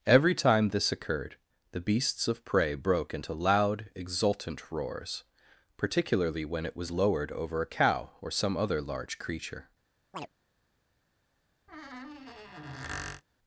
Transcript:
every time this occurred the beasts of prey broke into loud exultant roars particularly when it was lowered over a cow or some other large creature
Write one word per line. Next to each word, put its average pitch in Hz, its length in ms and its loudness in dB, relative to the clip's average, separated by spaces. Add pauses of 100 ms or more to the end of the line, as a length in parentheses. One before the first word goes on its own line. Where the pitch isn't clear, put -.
every 143 260 8
time 110 360 6
this 101 220 0
occurred - 440 -4 (380)
the 92 60 -2
beasts 104 480 0
of 117 160 -2
prey 82 300 2
broke 80 400 0
into 78 220 -6
loud 101 580 2
exultant 90 760 -2
roars 71 520 -6 (540)
particularly 87 680 0
when 80 220 -4
it - 100 -6
was 85 160 -6
lowered 85 440 2
over 120 280 -4
a - 80 -4
cow 92 420 0 (100)
or - 100 -6
some 98 260 0
other 87 240 0
large 69 360 -8
creature - 520 -10 (3750)